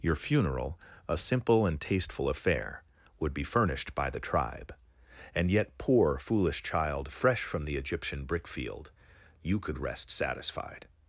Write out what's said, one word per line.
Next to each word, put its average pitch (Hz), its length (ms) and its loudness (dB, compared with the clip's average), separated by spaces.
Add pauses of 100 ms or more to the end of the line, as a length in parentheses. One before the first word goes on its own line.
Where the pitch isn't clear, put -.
Your 78 140 2
funeral, 73 640 0 (280)
a 78 100 2
simple 117 480 4
and 82 140 2
tasteful 87 500 0
affair, 65 540 -2 (360)
would 73 140 -2
be 71 100 -4
furnished 87 500 0
by 69 160 -2
the 64 100 -6
tribe. - 540 -2 (600)
And 87 160 2
yet, 104 260 0
poor, 92 400 4
foolish 92 480 0
child, 71 480 -2
fresh - 320 2
from 76 220 -4
the 73 100 -4
Egyptian 69 500 -4
brickfield, 71 640 -6 (520)
you 101 180 0
could 69 180 -6
rest 67 320 -4
satisfied. - 760 0 (200)